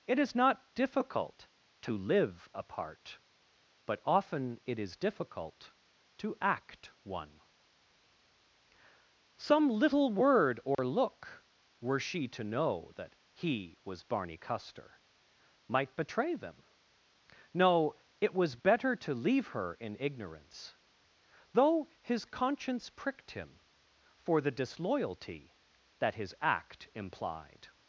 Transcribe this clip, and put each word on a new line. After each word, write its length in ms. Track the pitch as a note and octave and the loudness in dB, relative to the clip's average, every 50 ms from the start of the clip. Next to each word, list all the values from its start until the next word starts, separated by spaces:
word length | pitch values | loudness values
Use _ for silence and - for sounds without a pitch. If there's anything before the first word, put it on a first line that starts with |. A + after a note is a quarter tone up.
| _ | _
It 100 | - B3+ | 0 2
is 160 | B3+ C#4+ A3+ - | 2 2 2 2
not 400 | A#3+ B3 C4+ - - _ _ _ | 4 4 4 4 2 _ _ _
difficult 720 | - C4 - - - A#3+ - - A2 E2+ C#2 _ - - _ _ _ _ _ _ _ - | -2 -2 2 2 -2 -2 0 -2 -2 -2 -2 _ -20 -20 _ _ _ _ _ _ _ -6
to 120 | - A2+ | -4 -4
live 540 | G2+ F#2 G#2+ E3+ G3+ E3 G#2+ F2+ E2+ - - - | -2 0 2 4 4 4 2 -2 -12 -20 -14 -12
a 80 | G2 - | -12 -12
part, 560 | - - - E2+ D#2 D2+ _ _ - - - _ _ _ _ _ _ _ _ _ _ _ _ _ | -10 -8 -8 -8 -8 -10 _ _ -20 -20 -20 _ _ _ _ _ _ _ _ _ _ _ _ _
but 160 | - G#2+ - _ | -4 -4 -2 _
often 560 | C#3 E3 G3 F#3+ - F3+ C#3+ C3 B2 A#2 - _ | 2 2 2 2 0 -6 -4 -4 -4 -6 -8 _
it 140 | - A#2+ A2 | -6 -4 -4
is 160 | G#2 F#2 F2 | -4 -6 -6
difficult 800 | _ F3 G#3 - - F3 - - F#2+ E2 D#2+ _ _ - - _ _ _ _ _ _ _ _ _ | _ -4 -4 -2 -4 -10 -8 -8 -10 -10 -10 _ _ -20 -20 _ _ _ _ _ _ _ _ _
to 180 | - - G#3+ - _ | -8 -8 -8 -6 _
act 500 | - G3 D#3 - _ - - _ - - _ _ _ | 0 0 0 0 _ -18 -20 _ -20 -20 _ _ _
one. 360 | G2+ F#2+ F2 D2+ D2+ D2 D#2 _ _ _ _ _ _ _ _ _ _ _ _ _ _ _ _ _ _ _ _ _ _ _ _ _ _ _ _ - - - _ _ _ _ _ _ _ _ | -10 -8 -8 -10 -12 -18 -20 _ _ _ _ _ _ _ _ _ _ _ _ _ _ _ _ _ _ _ _ _ _ _ _ _ _ _ _ -20 -20 -20 _ _ _ _ _ _ _ _
Some 340 | - - - D4 D#4 D#4 C#4 | -16 2 4 4 6 6 4
little 420 | A3 G#3+ C#4 D4+ C#4 C#4+ C#4+ B3+ | 4 4 4 4 4 4 4 4
word 480 | G#3 G3 B3 C#4 C#4 A3 D#3 C3 A#2+ A#2 - | 4 4 4 6 6 6 4 4 2 -2 -2
or 220 | C3 C#3 C3+ B2+ | -2 0 0 0
look, 580 | B2+ C#3+ A3 C4+ - - _ - - - - _ _ _ _ _ _ _ _ | 0 2 2 0 0 -2 _ -20 -18 -18 -20 _ _ _ _ _ _ _ _
were 200 | A#2 B2 C3+ C3 | -4 -2 -2 -2
she 280 | - - - F3+ C#3 A#2 | -2 -4 -4 -4 -6 -6
to 140 | - - A2+ | -6 -8 -6
know 480 | G#2 A2 B2+ D#3+ C#3+ G2+ E2+ - - - | -4 -2 0 0 0 0 -2 -6 -12 -12
that 200 | - F2+ - - _ _ _ _ | -12 -12 -12 -14 _ _ _ _
he 420 | - - E3+ C3+ G#2+ F#2 E2 - _ _ | -6 -2 -2 -2 -2 -4 -10 -16 _ _
was 200 | G2 F#2 F2 - | -10 -10 -10 -6
Barney 320 | _ A#2+ G#2 F#2 E2+ D#2+ | _ -2 -2 -2 -6 -8
Custer, 640 | - - - A#2+ A2 - - - - - - - _ _ _ _ _ _ _ _ _ _ _ _ _ _ - | -12 -6 -6 -6 -6 -6 -12 -18 -20 -20 -20 -20 _ _ _ _ _ _ _ _ _ _ _ _ _ _ -2
might 280 | A#2 C3 C#3 - _ | 0 0 0 -2 _
betray 380 | - D#3 - - A3 C4 E4+ E4+ | -6 -6 -2 0 -2 0 0 -2
them; 300 | F#3+ - E2+ D#2 - _ _ _ _ _ _ _ _ _ _ _ _ _ - - - - _ - | -4 -8 -12 -14 -16 _ _ _ _ _ _ _ _ _ _ _ _ _ -20 -20 -20 -20 _ 2
no, 400 | E3+ F#3 F#3 F3 E3+ D#3 D3 - - _ _ _ _ | 4 6 6 6 6 4 2 -2 -6 _ _ _ _
it 120 | G#3 G#3 - | -2 0 2
was 220 | F#3 F3+ D#3 A#2+ | 2 0 0 0
better 400 | A#2 - F#3 A3 A#3+ - C4 B3 | 2 4 4 4 4 2 -2 -2
to 180 | - - E3 C#3 | -2 -4 -4 -4
leave 340 | A#2 A#2+ F#3+ C4 C#4 - - | 0 0 2 2 2 0 -2
her 260 | - A#2 F#2+ F2 E2+ | -4 -4 -4 -4 -6
in 240 | _ A#2 G#2+ G#2 G2+ | _ -10 -10 -8 -4
ignorance, 760 | C3 D3 C#3 A#2+ G#2 E2+ D#2+ D#2 D2 _ - - - - - _ _ _ _ _ _ _ _ _ _ _ - - - _ | -4 -4 -4 -6 -10 -12 -12 -16 -18 _ -20 -18 -18 -18 -20 _ _ _ _ _ _ _ _ _ _ _ -20 -20 -20 _
though 360 | - A3+ C4+ D4+ E4 D#4+ C4+ - _ _ | 4 6 6 6 6 2 0 -4 _ _
his 240 | _ - A#3+ A3 - | _ -2 -2 -2 -2
conscience 640 | _ - - B3+ C4 C#4+ - - - B3+ A3+ - - | _ -4 -2 -2 -2 -2 -4 -4 -4 -4 -4 -6 -12
pricked 440 | _ - - C#4 C4+ - _ - | _ -6 -6 -6 -6 -6 _ -14
him 280 | - G#2 E2 C#2 C#2 - _ _ _ _ _ _ _ _ _ _ _ | -12 -12 -12 -12 -16 -20 _ _ _ _ _ _ _ _ _ _ _
for 240 | _ _ - E3 D3+ | _ _ 2 2 2
the 100 | C3+ C#3+ | 2 0
disloyalty 1000 | B2 C3 C3 - - - E3 F#3+ C#4 C#4+ F#3 G#2+ F2+ _ - - E2+ D2+ C#2+ - _ _ _ _ _ _ _ _ _ _ | 0 -2 -6 -6 -4 -6 -2 -2 0 0 0 -4 -6 _ -10 -12 -12 -12 -14 -20 _ _ _ _ _ _ _ _ _ _
that 160 | C3 A2+ - | -2 -2 0
his 200 | A2+ G#2 F#2 - _ | -2 -8 -8 -6 _
act 480 | D3 D#3 A#2+ E2 - _ - _ - - _ | 0 0 0 0 -2 _ -20 _ -20 -16 _
implied. 720 | A2+ G2+ F#2 - - A2 F2+ D#2+ D#2+ D#2 C#2+ - - - - _ _ _ | -10 -10 -10 -8 -6 -6 -6 -6 -8 -12 -18 -20 -20 -20 -20 _ _ _